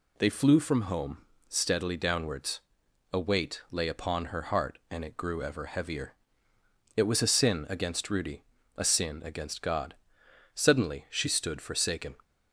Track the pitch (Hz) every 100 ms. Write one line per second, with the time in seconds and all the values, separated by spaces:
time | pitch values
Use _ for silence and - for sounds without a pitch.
0 | _ _ 107 - 135 151 - 131 98 87
1 | 71 73 _ _ _ - - 87 90 87
2 | 87 85 80 69 - - _ _ _ _
3 | _ 92 90 98 76 - - 85 82 80
4 | 90 87 85 85 - 101 71 - _ 82
5 | 80 - 87 82 71 73 73 95 82 76
6 | 67 _ _ _ _ _ _ _ _ -
7 | 104 113 113 - 127 87 73 92 87 82
8 | - 98 85 71 _ _ _ - 123 -
9 | 85 82 82 80 76 - 87 80 67 -
10 | _ _ - - _ - - 135 87 69
11 | - - - - - 73 - - - 82
12 | 73 - _ _ _